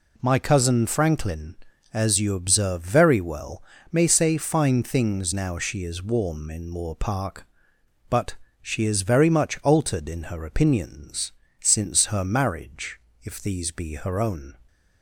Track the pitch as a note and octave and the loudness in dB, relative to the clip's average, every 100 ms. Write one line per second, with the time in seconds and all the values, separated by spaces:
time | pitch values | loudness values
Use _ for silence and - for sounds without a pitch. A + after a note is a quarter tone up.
0 | _ _ B2 B2+ - D3 B2+ A#2+ A2+ - | _ _ 0 0 4 4 4 2 2 2
1 | D#3 D#3 G#2 D#2 D#2 - - _ _ A#2 | 2 2 -2 -4 -10 -16 -20 _ _ -2
2 | A2 G2 G#2 G2 F2+ - G2 F2 E2+ C3 | 0 2 0 -2 0 0 2 -4 2 6
3 | E3+ A#2 E2+ D2 C#2+ D#2+ - - - E3 | 6 6 0 -8 -10 -14 -16 -20 -4 0
4 | E3 - D#3+ D#3+ - E3 C#3+ B2+ A2+ C3+ | 2 4 2 0 0 2 4 2 2 0
5 | A2+ G2 F#2 G2 F#2 E2+ - G2+ F2 E2+ | 0 0 -2 -4 -4 -4 -6 -6 -6 -8
6 | F#2+ A#2+ F#2 D2+ D2+ D#2+ E2+ F2 E2+ D#2+ | -2 -2 -2 -6 -10 -10 -8 -8 -8 -4
7 | - F#2+ F#2+ - - _ _ _ _ _ | -4 -2 -6 -10 -20 _ _ _ _ _
8 | _ A#2+ - - - _ - - G#2+ G#2 | _ -2 -2 -12 -18 _ -8 -2 0 0
9 | F#2+ B2 D#3+ D#3+ C3 - C#3 D#3 - F2 | 2 4 6 4 0 0 4 4 2 -6
10 | D2+ E2 D#2 E2+ D#2+ - D#3 A#2+ D2+ - | -6 -10 -8 -10 -2 2 4 2 -2 -14
11 | - - - - _ _ - - G#2 - | -12 -8 -8 -10 _ _ 0 2 2 0
12 | - G#2 F#2 A#2+ B2+ E2 - - - - | 0 0 0 2 0 -2 -12 -12 -12 -12
13 | _ _ - - G#2 F2+ E2 - E2 D2 | _ _ -14 -8 -6 -4 -6 -6 -8 -6
14 | G2 F#2 A2+ E2+ C#2 - _ _ _ _ | -4 -2 -2 -4 -10 -20 _ _ _ _